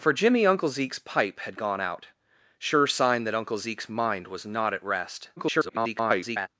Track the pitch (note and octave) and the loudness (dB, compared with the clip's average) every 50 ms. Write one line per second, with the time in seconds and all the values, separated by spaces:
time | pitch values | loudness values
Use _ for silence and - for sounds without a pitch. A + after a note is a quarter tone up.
0 | - D#3+ C#3+ C3 F#3+ A#3 B3 A#3+ G#3+ F#3+ F#3+ F#3 E3+ D3+ B2 C#3 C3+ C3 - - | 2 2 2 4 4 4 6 6 6 4 4 4 0 -2 0 -2 -4 -4 -4 -12
1 | _ - - D3+ A2+ G2 - - - A2 G2 - A2 G#2 G2 G2 F#2+ F2+ E2+ - | _ -2 0 0 0 0 -2 -8 -12 -10 -6 -4 -2 -2 0 0 -2 -4 -4 -6
2 | - - _ _ _ _ _ _ _ _ _ _ - - - D3 C#3+ C3+ - - | -12 -20 _ _ _ _ _ _ _ _ _ _ -4 2 4 4 4 4 2 2
3 | C3+ B2 B2 A#2 A#2 A2 G#2 A2+ A2 - A#2 G#2 G2+ A2+ A2 - - - A2 A#2 | 4 4 4 2 0 -2 -2 -2 -2 -2 -4 -4 -4 -6 -8 -8 -10 -6 -2 -2
4 | A#2+ A2+ G#2 F#2 F2 F2+ F#2+ F2+ - G#2 G#2+ A2+ A2 G#2+ G2 F#2 F#2 G2 G2 F#2 | 0 0 -2 -4 -6 -8 -10 -10 -8 -6 -4 -2 0 0 -2 -4 -2 -2 -2 -2
5 | F2 - - - - - _ - - D#3 - D#3+ - - - A2+ A2+ A2+ G#2+ - | -2 -6 -10 -14 -16 -16 _ -4 -4 0 0 0 0 0 -2 -2 -2 -2 -2 0
6 | A2+ A2 G#2+ F#2 F2 A#2+ A#2 G#2 F#2+ - _ | 2 4 4 2 2 -2 -4 -4 -6 -6 _